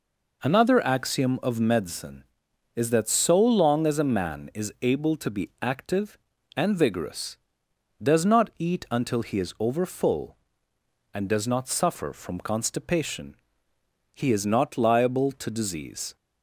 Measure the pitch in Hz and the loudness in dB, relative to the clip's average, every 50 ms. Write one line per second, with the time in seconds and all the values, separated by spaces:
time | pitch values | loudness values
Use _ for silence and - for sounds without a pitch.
0 | _ _ _ _ _ _ _ _ - 127 175 214 233 226 262 233 - 131 131 131 | _ _ _ _ _ _ _ _ -2 2 4 4 6 6 4 4 4 2 0 0
1 | - - - - 135 127 131 - - 131 120 113 113 113 117 117 98 87 82 - | -2 -4 -2 0 0 0 0 0 -2 -4 0 0 2 4 4 2 2 -2 -10 -12
2 | - 71 69 67 - _ _ _ _ _ _ _ _ _ _ 117 117 117 120 113 | -12 -14 -14 -16 -20 _ _ _ _ _ _ _ _ _ _ -4 -2 2 2 0
3 | 104 - - - - - 170 190 220 240 240 208 165 147 147 156 160 156 147 156 | 2 0 -2 0 2 4 4 4 6 4 4 4 4 4 4 2 2 0 0 0
4 | 151 139 120 101 90 82 76 71 71 - _ 104 107 104 - _ - 123 131 139 | 0 0 0 0 0 -2 -6 -8 -12 -12 _ -8 -8 -8 -6 _ 0 0 0 2
5 | 151 156 160 147 - 127 101 101 82 - _ _ - 120 135 - _ - 180 190 | 0 -2 -2 -2 -4 -6 -4 -4 -6 -8 _ _ -4 -4 -4 -6 _ -2 -2 -2
6 | 208 202 - _ _ _ _ _ _ _ - 131 156 202 214 170 160 117 90 90 | -2 -4 -12 _ _ _ _ _ _ _ -4 -2 0 0 2 2 2 2 2 -2
7 | 76 - - - - - - _ _ _ _ _ _ _ _ _ _ _ _ _ | -6 -6 -8 -10 -12 -12 -12 _ _ _ _ _ _ _ _ _ _ _ _ _
8 | 107 135 156 165 165 202 220 233 214 - _ _ 165 170 180 175 - - 117 120 | 2 2 4 4 4 4 4 4 4 2 _ _ -4 -4 -4 -4 -4 -4 -2 -2
9 | 120 - 131 117 110 - - 101 90 85 - _ 110 117 131 165 185 - - - | -2 0 -2 -4 -2 -2 -2 -2 -2 -4 -4 _ -2 -2 0 -2 -4 -6 -4 -2
10 | - 156 92 76 64 58 _ _ _ _ _ _ _ _ _ _ _ _ _ _ | 0 0 0 0 -4 -10 _ _ _ _ _ _ _ _ _ _ _ _ _ _
11 | _ _ _ 101 101 95 107 107 104 120 123 127 127 - - - 180 175 - - | _ _ _ -6 -2 -2 -2 -2 0 -2 -2 -4 -4 -4 -2 0 0 -2 -2 -4
12 | - 71 62 - - - 90 87 - - 107 113 117 - - - - - 175 165 | -10 -10 -10 -12 -10 -10 -10 -8 -4 -4 -4 -2 -4 -4 -6 -6 -4 -2 -2 -2
13 | 143 - - - 73 71 - _ _ _ _ _ _ _ _ _ _ _ _ _ | -2 -4 -10 -10 -12 -16 -18 _ _ _ _ _ _ _ _ _ _ _ _ _
14 | _ _ _ - - 135 110 101 101 104 107 123 147 - - 139 117 110 117 117 | _ _ _ -2 0 2 2 2 2 2 2 2 0 0 -2 0 2 4 4 4
15 | 123 123 127 131 135 139 131 _ - 123 107 113 110 98 90 78 69 60 - - | 4 2 2 0 -2 -2 -4 _ -8 -6 -4 -4 -4 -4 -6 -8 -10 -10 -12 -12
16 | - - - _ _ _ _ _ | -12 -12 -14 _ _ _ _ _